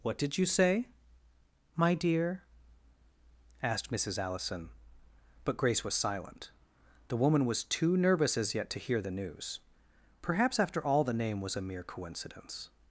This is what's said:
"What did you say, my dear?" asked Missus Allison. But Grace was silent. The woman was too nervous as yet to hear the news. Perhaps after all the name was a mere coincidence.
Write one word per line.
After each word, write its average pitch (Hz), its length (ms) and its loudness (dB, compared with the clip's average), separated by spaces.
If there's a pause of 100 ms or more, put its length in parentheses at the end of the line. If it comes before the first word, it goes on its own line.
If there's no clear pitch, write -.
"What - 160 -2
did 143 220 -2
you 185 80 4
say, 190 400 4 (880)
my 170 180 4
dear?" 170 500 0 (1160)
asked 113 300 -2
Missus 101 260 -4
Allison. 92 540 -6 (760)
But 131 120 0
Grace 120 260 2
was 104 100 -4
silent. - 560 -4 (600)
The 120 80 -2
woman 143 280 4
was 117 180 0
too 170 340 2
nervous 180 400 4
as 107 180 -2
yet 104 160 -2
to - 80 -6
hear 113 220 0
the 95 100 -6
news. 92 480 -8 (640)
Perhaps 233 380 0
after 175 240 0
all 147 200 4
the 123 100 0
name 113 260 0
was 95 160 -4
a 101 60 -2
mere 92 220 -6
coincidence. - 880 -12 (180)